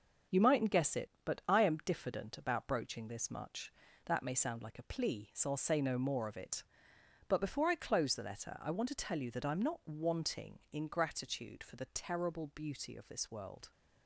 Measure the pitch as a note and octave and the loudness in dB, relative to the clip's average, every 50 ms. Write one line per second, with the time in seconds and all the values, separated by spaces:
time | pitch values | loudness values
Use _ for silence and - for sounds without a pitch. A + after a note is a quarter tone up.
0 | _ _ _ _ _ _ - F#3 G#3 B3 C#4+ - - G3+ - F3+ D3 - - A#2 | _ _ _ _ _ _ 6 8 8 8 8 6 4 4 4 4 2 2 -2 -2
1 | - - _ _ _ - - - _ - F#3 A3 A3 E3+ D#3 D#3 - - E3 - | -4 -6 _ _ _ -2 -2 0 _ 4 6 6 6 6 4 2 0 -2 -2 -2
2 | - B2+ A#2 G#2+ A2+ A2 - - B2 C3 B2 A2 - - C3+ A#2 - - - A#2+ | -2 -6 -6 -4 -6 -8 -10 -6 -2 0 0 0 0 0 -2 -2 -2 -4 -8 -8
3 | A2 A2 A#2 A2+ - - A#2 A2 A2 - - - - - _ - - - - - | -6 -6 -6 -6 -6 -6 -6 -8 -8 -8 -10 -12 -12 -12 _ -20 -20 -20 -20 -16
4 | _ - E3+ - - C3 B2+ - - B2+ A#2 A#2 A#2 A2+ - - - _ - - | _ -2 -2 -2 0 -2 0 0 0 0 -2 -4 -8 -10 -10 -12 -12 _ -4 0
5 | B3 A3 B2+ G2+ G#2+ - _ - - D3 C#3 C#3 - - D#3+ D3+ C#3 C3 B2+ B2 | 0 0 0 -2 -6 -12 _ -4 -2 0 0 -2 2 2 2 4 4 2 2 2
6 | B2+ C#3 C#3 B2 A2 G#2+ - F#2+ - - - - - _ _ - - - - - | 2 2 2 0 0 -2 -4 -8 -6 -6 -6 -8 -8 _ _ -20 -20 -20 -20 -20
7 | - - - _ - _ G3 F3+ F#3+ F#3+ - C#4+ D4+ E4+ F4 - - - A#3 F3+ | -20 -20 -20 _ 2 _ 2 4 4 0 2 2 2 2 2 0 0 2 4 4
8 | D3+ B2+ - - G#2 G2+ G2+ - - - - - - D3 E3 F#3+ A#3+ B3+ C#4+ - | 4 2 0 -2 -2 -6 -8 -8 -8 -10 -10 -4 -4 -2 0 0 -2 -2 -2 -6
9 | - - F3 D3+ C3 A#2+ - B2+ - C#3+ D3+ F3 A3 D4+ F4 - _ - D3+ D3+ | -4 -4 -2 -2 -2 -2 -4 -2 -2 0 0 2 2 0 0 -4 _ -10 -6 0
10 | D#3+ E3 E3 E3 D#3+ - - - - G#2 - - _ _ - D3+ D#3 D3+ - E3+ | 2 2 2 2 0 -2 -4 -6 -10 -12 -14 -18 _ _ -4 -4 -4 -2 0 0
11 | E3 D#3+ - - C3+ - - - A#2+ G#2+ G#2+ - - - - A#2+ C3 - _ - | 0 0 0 -8 -6 -6 -6 -8 -8 -10 -10 -14 -14 -14 -10 -10 -10 -6 _ -8
12 | - - F3 F3 F3 F3 D#3+ E3+ D#3+ C#3+ _ - D#3 D3+ C3+ - - - A2+ A2 | -4 -2 -2 0 0 0 -2 -2 -6 -6 _ -6 -6 -6 -4 -6 -8 -10 -10 -12
13 | - - - - - - A2+ G#2+ F#2+ F#2 G2 G#2 - - _ _ _ _ _ _ | -12 -10 -8 -8 -6 -6 -6 -8 -8 -8 -10 -14 -16 -20 _ _ _ _ _ _
14 | _ | _